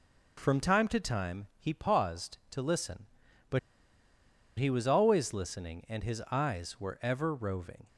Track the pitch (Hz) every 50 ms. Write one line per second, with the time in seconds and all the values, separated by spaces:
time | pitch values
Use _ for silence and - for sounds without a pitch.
0 | _ _ _ _ _ _ _ - - 147 135 139 - 175 190 208 226 214 - 226
1 | 180 - 123 101 92 87 87 98 101 - _ _ - 156 156 _ - 185 214 160
2 | 104 87 82 87 - - - _ _ - - 139 127 143 175 156 - - 87 -
3 | 101 _ - _ _ - _ _ _ _ - 127 _ _ _ _ _ _ _ _
4 | _ _ _ _ _ _ _ _ _ _ _ 113 135 139 127 123 113 131 139 180
5 | 214 226 214 175 120 - - 101 90 - - 98 90 82 82 85 - - 110 110
6 | 92 117 117 110 - - 131 135 151 143 104 85 85 - - _ 101 95 - -
7 | - 120 127 131 156 160 156 127 110 101 95 92 90 - 101 - - _ _